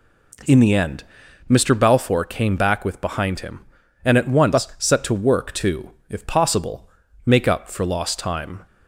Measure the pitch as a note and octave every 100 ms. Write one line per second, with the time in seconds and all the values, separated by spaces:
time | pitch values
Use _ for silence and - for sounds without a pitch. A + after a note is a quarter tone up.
0 | _ _ _ - - C3 A2 G2+ E2+ C2+
1 | - - - _ - B2 - A2+ A2+ C3
2 | - F2 E2+ - A2 F#2 G2 G#2 G2 -
3 | F#2 - G2 F2+ - D#2 - _ _ _
4 | B2+ B2 B2 C3+ C3+ B2+ - - - C#3
5 | - G#2+ A#2 G#2 - - G#2 D#2 - _
6 | _ G#2+ - D#3 E3 G#2 E2 - - _
7 | _ - - B2 A#2+ E2+ - - F2+ F2
8 | E2+ - G2 E2 D2 F#2 - _